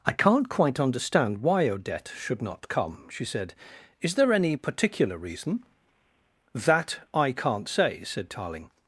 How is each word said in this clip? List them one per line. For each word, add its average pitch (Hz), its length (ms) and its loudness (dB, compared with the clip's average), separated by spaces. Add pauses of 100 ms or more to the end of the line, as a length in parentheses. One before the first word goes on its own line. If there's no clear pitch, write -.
"I - 100 0
can't 233 360 4
quite 143 300 2
understand 123 600 2
why 160 300 2
Odette 95 460 -6
should - 260 -4
not - 280 -8
come," 82 400 -2
she - 140 -8
said. 98 300 -6 (480)
"Is 175 140 -2
there 262 180 4
any 170 240 2
particular 131 640 0
reason?" 90 460 -6 (880)
"That 156 480 0 (120)
I 143 200 2
can't 110 360 -2
say," 131 360 0
said - 260 -8
Tarling. 82 400 -10 (160)